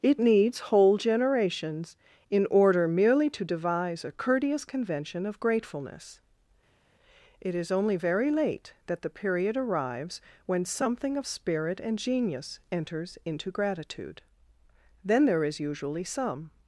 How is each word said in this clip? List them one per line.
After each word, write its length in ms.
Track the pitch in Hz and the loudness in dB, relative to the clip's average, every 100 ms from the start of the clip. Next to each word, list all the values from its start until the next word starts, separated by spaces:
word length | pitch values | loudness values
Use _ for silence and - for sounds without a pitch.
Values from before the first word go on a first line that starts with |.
It 180 | 254 285 | 2 4
needs 440 | 233 214 220 - | 6 6 4 0
whole 360 | - 208 196 202 | 2 6 8 6
generations 1000 | 226 226 254 269 190 - 160 156 170 - _ _ _ | 2 2 2 2 0 -2 -6 -8 -10 -16 _ _ _
in 160 | 202 196 | 0 4
order 400 | 196 196 180 165 | 6 6 6 2
merely 420 | 170 214 277 302 | 4 4 4 2
to 140 | - | -2
devise 600 | 175 170 170 170 180 170 | -4 -2 -2 -2 -2 -6
a 80 | - | -10
courteous 500 | - 254 254 285 285 | -6 0 0 0 -2
convention 640 | - 269 214 147 151 175 | -4 -6 -4 -4 -4 -6
of 160 | 202 208 | -6 -2
gratefulness; 800 | 226 226 - 147 135 - - - _ _ _ _ _ _ _ _ _ _ _ _ | 0 0 -2 -10 -10 -14 -20 -20 _ _ _ _ _ _ _ _ _ _ _ _
it 140 | 190 | -6
is 160 | 175 170 | -4 -2
only 260 | 190 208 185 | 0 0 0
very 340 | 175 190 277 | 0 2 2
late 420 | 302 269 - - _ - | 2 0 -2 -10 _ -8
that 160 | 170 | -6
the 80 | 156 | -6
period 480 | - 202 180 196 240 | -6 -2 0 0 -2
arrives 640 | 254 170 127 120 165 - - - | -2 -2 -2 -6 -8 -12 -18 -14
when 180 | - 180 | -2 -2
something 540 | 180 - 262 240 277 277 | -2 -2 -2 0 -2 -4
of 100 | |
spirit 560 | 269 - - 156 160 190 | -6 -6 -2 -2 -2 -4
and 160 | 226 220 | -4 -4
genius 640 | - 254 226 135 - - _ | -2 0 0 -4 -10 -18 _
enters 460 | 175 160 160 175 - | -6 -4 -8 -8 -10
into 260 | - 156 196 | -8 -6 -6
gratitude. 680 | 185 202 185 151 - 76 - _ _ _ _ _ _ _ _ | -4 -4 -4 -10 -12 -12 -14 _ _ _ _ _ _ _ _
Then 220 | 190 233 | 0 4
there 180 | 285 165 | 4 4
is 160 | 151 151 | 0 -2
usually 440 | 147 147 143 160 | -6 -4 -6 -6
some 480 | 185 - 247 135 160 _ | -6 -4 -4 -6 -12 _